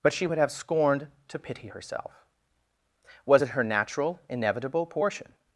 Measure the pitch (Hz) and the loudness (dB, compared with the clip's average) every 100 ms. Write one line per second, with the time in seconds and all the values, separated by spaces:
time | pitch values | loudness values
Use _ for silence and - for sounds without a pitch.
0 | - - 175 160 143 - - 160 147 143 | 2 0 -4 0 0 -2 -4 2 2 2
1 | 147 _ - 156 - 123 107 95 - 113 | -4 _ -16 -14 -12 -14 -14 -16 -10 -10
2 | - - _ _ _ _ _ _ _ _ | -10 -20 _ _ _ _ _ _ _ _
3 | _ - - 139 135 131 110 107 107 - | _ -16 6 6 6 0 0 0 0 -2
4 | 151 175 - 123 110 107 131 165 165 156 | -4 -6 -8 -2 0 0 -2 -4 -2 -2
5 | 196 - - _ _ | -2 -2 -16 _ _